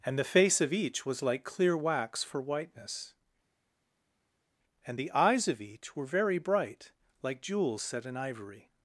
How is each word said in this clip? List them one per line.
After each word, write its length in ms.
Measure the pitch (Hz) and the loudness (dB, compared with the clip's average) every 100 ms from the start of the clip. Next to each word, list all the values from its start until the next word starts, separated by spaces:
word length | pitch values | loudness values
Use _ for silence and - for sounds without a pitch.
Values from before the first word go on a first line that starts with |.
And 140 | - 135 | -2 -2
the 60 | |
face 380 | 135 180 190 - | 6 8 8 6
of 120 | 151 | 2
each 340 | 190 156 - 135 | 2 -2 -4 -4
was 160 | 127 | -2
like 220 | 131 127 | 0 -2
clear 320 | - - 180 165 | -4 2 2 2
wax 480 | 156 147 113 - | 0 -2 -2 -6
for 160 | - 143 | -6 -6
whiteness; 760 | 135 147 165 - 104 - - _ _ _ _ _ _ _ _ _ _ _ _ _ _ _ _ _ - | -4 -6 -6 -14 -12 -12 -12 _ _ _ _ _ _ _ _ _ _ _ _ _ _ _ _ _ -10
and 140 | 120 | -8
the 120 | 139 | -2
eyes 360 | 139 180 254 202 | 4 4 4 0
of 140 | 120 | -2
each 340 | 104 110 - - | -6 -14 -12 -8
were 80 | |
very 340 | 135 180 208 180 | -2 0 2 0
bright, 540 | 170 196 123 - - _ _ _ | 2 0 0 -8 -20 _ _ _
like 180 | 131 131 | -6 -6
jewels 420 | - 202 156 107 | -4 0 0 0
set 220 | - 120 | -6 -6
in 140 | 123 127 | -6 -6
ivory. 520 | 135 113 101 104 - _ | -6 -8 -12 -16 -20 _